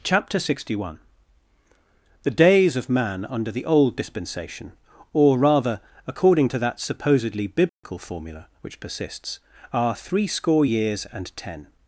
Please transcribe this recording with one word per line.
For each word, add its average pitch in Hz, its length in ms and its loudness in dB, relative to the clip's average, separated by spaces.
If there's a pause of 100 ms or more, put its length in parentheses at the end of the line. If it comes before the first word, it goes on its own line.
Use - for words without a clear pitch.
CHAPTER 196 360 0
sixty - 360 -4
one 87 220 -8 (1300)
The 139 80 0
days 180 440 6
of 127 140 -4
man 107 340 0
under 113 280 -6
the 110 140 -8
old 147 300 4
dispensation, 87 760 -8 (420)
or, 143 240 6
rather, 127 420 2 (280)
according 160 420 4
to 127 100 -2
that 120 200 -4
supposedly 113 680 0
biblical 101 540 -2
formula, 80 480 -12 (140)
which - 180 -14
persists, - 600 -12 (320)
are 117 220 0
threescore 165 720 0
years 110 480 -2
and - 240 -10
ten. 76 320 -12 (200)